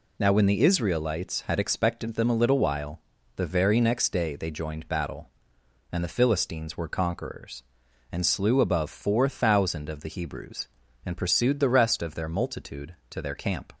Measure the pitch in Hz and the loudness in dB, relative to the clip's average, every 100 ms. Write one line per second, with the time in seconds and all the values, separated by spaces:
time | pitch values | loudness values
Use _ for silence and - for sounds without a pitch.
0 | _ _ 101 101 98 98 143 196 110 82 | _ _ 2 4 4 4 4 4 0 0
1 | 78 80 92 - - 87 101 - 110 - | -2 -4 -4 -6 -2 -2 -2 0 0 0
2 | 117 113 117 117 117 139 85 73 73 76 | -6 0 0 2 2 4 2 0 -4 -10
3 | _ _ _ - 85 90 98 113 117 123 | _ _ _ -6 0 2 4 4 4 2
4 | - 92 82 71 82 76 78 78 - 80 | -2 0 -2 -2 -6 -4 -6 -6 -2 -2
5 | 73 76 - _ _ _ _ _ _ 87 | -2 -6 -14 _ _ _ _ _ _ -4
6 | 85 - 123 98 - 80 78 - 80 - | -2 2 4 4 -2 -6 -8 -6 -6 0
7 | 90 85 69 - - - _ _ _ _ | -2 -2 -8 -10 -14 -18 _ _ _ _
8 | _ 92 87 - 101 131 101 87 76 - | _ -2 -2 0 2 4 4 2 0 -4
9 | 101 107 135 - 117 104 95 78 73 76 | 0 2 0 2 4 4 2 -2 -6 -8
10 | 80 - 85 65 50 - - _ _ _ | -8 -6 -6 -8 -10 -12 -12 _ _ _
11 | 92 87 92 - 123 143 139 127 113 - | -8 -2 0 2 0 2 4 4 4 0
12 | 82 82 80 85 127 - - 71 73 - | -4 -4 -4 -2 -2 -4 -8 -10 -10 -14
13 | _ - 73 71 98 85 - - | _ -6 -6 -4 -4 -4 -6 -18